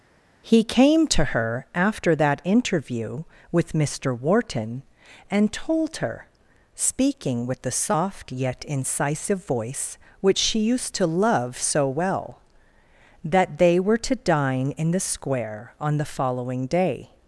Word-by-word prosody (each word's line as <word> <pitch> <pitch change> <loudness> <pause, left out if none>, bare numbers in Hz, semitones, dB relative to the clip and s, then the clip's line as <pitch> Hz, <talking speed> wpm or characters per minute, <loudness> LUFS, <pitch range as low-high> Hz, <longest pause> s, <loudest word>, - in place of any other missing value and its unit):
He 225 0 +7
came 290 +9 +5
to 160 - +2
her 115 -1 -2
after 180 -1 +2
that 145 -2 +2
interview 155 - -1 0.3
with 170 -1 0
Mister 145 -3 -1
Wharton 130 - -1 0.5
and 205 +2 +3
told 320 +3 -2
her, - - -6 0.5
speaking 210 - 0
with 130 0 -6
the 125 - -4
soft 185 +10 -1
yet 130 -1 -4
incisive 150 +6 -1
voice 120 - -4 0.2
which 195 -1 +4
she 225 - +3
used 235 +4 0
to 185 - +2
love 165 - +1
so 145 -3 +2
well, 170 +8 -3 0.8
that 170 -2 +2
they 175 0 +6
were 215 +4 +3
to 265 +3 -2
dine 140 -7 0
in 160 +1 -1
the 185 +2 +1
Square 115 - -4
on 150 0 -1
the 150 -1 -4
following 130 -1 -3
day. 175 +5 -1
160 Hz, 135 wpm, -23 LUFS, 130-195 Hz, 0.8 s, He